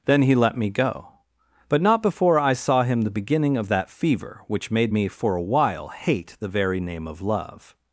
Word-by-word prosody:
Then 140 0 +5
he 135 0 +5
let 120 0 +3
me 110 -3 -1
go, 100 - -2 0.6
but 145 +1 +3
not 220 +4 +5
before 180 -6 +3
I 140 -2 +3
saw 130 0 +2
him 120 -2 0
the 105 -1 -1
beginning 140 +7 0
of 110 -3 -4
that 95 0 0
fever - - -3
which - - -5
made 115 -1 +1
me 105 -2 0
for 95 - -2
a 85 - -3
while - - 0
hate 85 - -4
the 105 - -7
very 95 -2 -1
name 85 -2 -7
of 80 +2 -12
love. 105 -1 -5
110 Hz, 210 wpm, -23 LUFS, 95-140 Hz, 0.6 s, Then